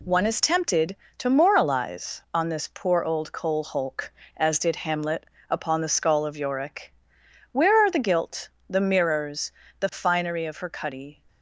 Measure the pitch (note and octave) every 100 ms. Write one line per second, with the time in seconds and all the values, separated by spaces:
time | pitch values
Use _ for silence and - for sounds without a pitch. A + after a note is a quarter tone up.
0 | F#3 F3+ G#3 A3+ - F4+ F4 E3 E3 G3
1 | - - B3 C4+ F4+ G#4 D#3 C3 B2 F2+
2 | - - _ E3 E3 D#3 - - F#3 F3
3 | D#3 D#3+ D#3 - E3 D#3 D3+ C#3+ C3+ -
4 | - _ - - D#3+ D#3 E3+ D#3 D#3+ D#3
5 | D3+ D#3+ _ _ _ E3+ E3+ D#3+ D#3+ -
6 | E3 D3+ D3+ D3 C#3 C3+ C#3+ - - _
7 | _ _ _ - _ B3 F4 A4 G4+ F4
8 | G#3 E3+ - - - _ _ F#3+ G3 F#3+
9 | E3+ D3+ D3 D3 - _ - _ G3 -
10 | F#3 F3 F3 E3+ E3 D3+ F3 - D3+ C3+
11 | C#3 D3 _ _